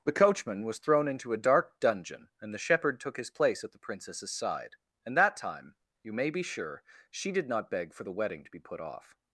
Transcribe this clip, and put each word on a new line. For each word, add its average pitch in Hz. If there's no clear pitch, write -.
The 147
coachman 147
was 113
thrown 147
into 131
a 110
dark 131
dungeon, 95
and 107
the 104
shepherd 156
took -
his 120
place 127
at -
the -
Princess's -
side, 80
and 123
that 196
time, 76
you 110
may 127
be 180
sure, 80
she -
did 180
not 113
beg 90
for -
the 95
wedding 107
to -
be -
put 82
off. 78